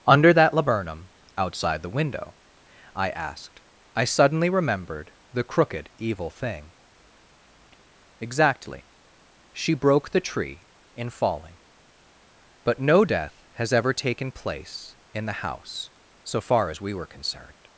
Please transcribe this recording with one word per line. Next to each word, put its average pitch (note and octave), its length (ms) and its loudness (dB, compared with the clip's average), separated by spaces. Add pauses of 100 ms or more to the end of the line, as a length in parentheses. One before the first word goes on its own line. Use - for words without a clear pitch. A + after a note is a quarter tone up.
"Under D3 260 8
that D#3+ 200 6
laburnum G2 560 -2 (280)
outside E2+ 460 -2
the F2+ 60 -8
window?" C3+ 460 -6 (600)
I F#2+ 160 -2
asked, - 500 -12 (340)
I A#2 100 2
suddenly D#3 440 4
remembered G2 640 -2 (200)
the B2 120 -2
crooked A2 540 0
evil G2+ 320 -4
thing. D#2+ 420 -8 (1500)
"Exactly. B2 680 0 (680)
She - 200 -2
broke C#3 360 2
the F#3 100 0
tree D2+ 460 -6 (280)
in A#2+ 160 -8
falling. E2+ 480 -4 (1040)
But A#2+ 160 0
no D#3 260 6
death F2+ 500 -2
has A#2 200 -2
ever B2 200 2
taken C3 380 -4
place - 640 -10 (180)
in G#2+ 120 -6
the G#2+ 80 -4
house, - 560 -8 (340)
so - 180 -4
far A2 280 2
as D#2 120 -10
we G2+ 120 -6
were F2+ 120 -8
concerned. - 640 -14 (100)